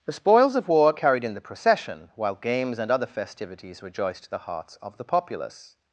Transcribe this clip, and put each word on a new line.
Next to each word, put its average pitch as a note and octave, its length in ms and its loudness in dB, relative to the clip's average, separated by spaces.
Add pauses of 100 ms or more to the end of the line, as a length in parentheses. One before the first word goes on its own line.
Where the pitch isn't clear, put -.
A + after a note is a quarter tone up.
The D#3 40 -6
spoils A#3+ 440 4
of A#3 120 -2
war D3+ 260 4
carried C3 340 0
in A2 80 -6
the G2+ 80 -12
procession, F#2+ 720 -2
while G2+ 200 -4
games B2 440 -4
and A2 100 -6
other B2 160 2
festivities F#2 800 -12
rejoiced F#2 460 -6
the G2 80 -8
hearts E2+ 440 -12
of G#2 160 -16
the A#2+ 60 -14
populace. A2 720 -6 (180)